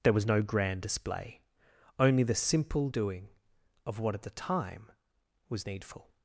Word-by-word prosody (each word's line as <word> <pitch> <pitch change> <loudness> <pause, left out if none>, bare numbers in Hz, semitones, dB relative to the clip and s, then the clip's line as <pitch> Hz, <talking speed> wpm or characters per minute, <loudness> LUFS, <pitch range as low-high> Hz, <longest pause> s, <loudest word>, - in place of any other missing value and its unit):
There - - +7
was 105 -1 +2
no 105 -1 +4
grand 100 -3 0
display, - - -5 0.6
only 130 -1 +7
the 115 -2 +1
simple 150 -1 +2
doing 100 -6 -3 0.6
of 115 -1 -7
what 110 -2 -1
at 100 - -9
the - - -10
time - - -4 0.6
was 105 -4 -5
needful. 95 -3 -11
110 Hz, 155 wpm, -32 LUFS, 100-125 Hz, 0.6 s, There